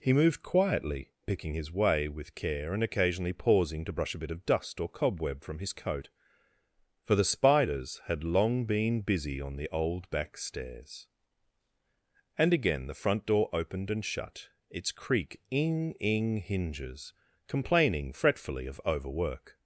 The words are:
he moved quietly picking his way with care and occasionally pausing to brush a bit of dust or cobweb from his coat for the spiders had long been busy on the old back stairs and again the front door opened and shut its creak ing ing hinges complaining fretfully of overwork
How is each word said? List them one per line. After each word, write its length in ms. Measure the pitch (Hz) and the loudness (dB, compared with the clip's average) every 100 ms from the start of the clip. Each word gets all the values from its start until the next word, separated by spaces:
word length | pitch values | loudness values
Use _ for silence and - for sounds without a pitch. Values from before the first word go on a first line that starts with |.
he 120 | 131 | 6
moved 280 | 135 165 - | 6 6 2
quietly 720 | - 180 196 104 76 71 - _ - | 2 2 4 2 0 -4 -6 _ -4
picking 260 | 95 80 | -2 -2
his 180 | 78 76 | -4 -4
way 380 | 87 104 78 76 | 2 4 4 0
with 240 | 76 73 | -4 -10
care 400 | - 82 73 78 | -6 -4 -2 -2
and 80 | 101 | -2
occasionally 520 | 113 104 90 90 90 | -2 2 2 2 -4
pausing 520 | 87 - 104 82 78 | 0 4 4 4 -2
to 80 | 80 | -6
brush 220 | 76 78 | -4 -4
a 40 | 82 | -4
bit 120 | 76 | -6
of 160 | 85 - | -6 0
dust 320 | 123 - - | 0 0 -6
or 100 | 85 | -6
cobweb 540 | - 139 87 78 67 | 0 -2 0 -4 -4
from 160 | - 80 | -8 -8
his 140 | 98 | -8
coat 360 | - - 73 - _ _ _ _ _ _ _ _ _ | -6 -4 -4 -8 _ _ _ _ _ _ _ _ _
for 100 | - | 0
the 100 | 101 | 2
spiders 760 | 98 - 135 147 110 71 65 - - | 2 4 6 6 4 -2 -6 -12 -4
had 160 | 80 | -2
long 420 | 82 87 110 123 | 2 2 2 0
been 360 | 113 107 110 117 | 0 0 2 0
busy 380 | 104 92 73 67 | 0 0 0 -4
on 180 | 69 69 | -6 -6
the 120 | 76 | -4
old 400 | 80 80 90 87 | -2 -2 -2 -4
back 280 | 76 76 - | -4 -4 -8
stairs 720 | - - 64 60 58 - - _ _ _ _ _ _ _ _ _ _ _ _ | -10 -8 -10 -12 -16 -18 -20 _ _ _ _ _ _ _ _ _ _ _ _
and 160 | - 165 | 2 4
again 360 | 170 104 71 67 | 4 2 0 -4
the 80 | |
front 320 | - 101 104 - | -2 0 0 2
door 200 | 104 107 | 2 4
opened 380 | 82 82 92 98 | 0 -2 -6 -4
and 120 | 107 | -4
shut 460 | 104 - - - - _ _ | -4 -6 -8 -14 -20 _ _
its 200 | 87 - | -8 -8
creak 480 | - - 120 78 - _ | -10 0 0 0 -12 _
ing 420 | 135 160 160 160 - | -2 0 0 -4 -2
ing 380 | 107 107 113 110 | 0 0 0 -2
hinges 760 | 90 98 85 71 65 67 - _ _ _ | -2 -2 -2 -6 -10 -10 -16 _ _ _
complaining 680 | - 139 - 170 147 78 69 | -4 -4 2 4 4 2 -4
fretfully 540 | - 151 - - 65 | 2 2 2 -6 -6
of 160 | 65 69 | -6 -4
overwork 720 | - 76 69 73 85 64 - _ | -2 -2 -2 -2 -2 -4 -14 _